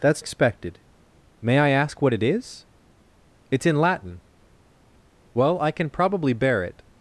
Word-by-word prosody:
"That's - - +2
expected. - - -2 0.6
May 120 +5 +2
I 145 -1 +5
ask 140 +2 0
what 135 -4 +4
it 115 - -2
is?" 230 +4 -2 0.8
"It's 135 +3 -1
in 165 -3 +4
Latin." 125 - 0 1.1
"Well, 145 +9 +2
I 150 +1 +1
can 155 -1 -4
probably 180 -5 0
bear 125 -4 +1
it. 90 - -13
145 Hz, 145 wpm, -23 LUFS, 125-170 Hz, 1.1 s, I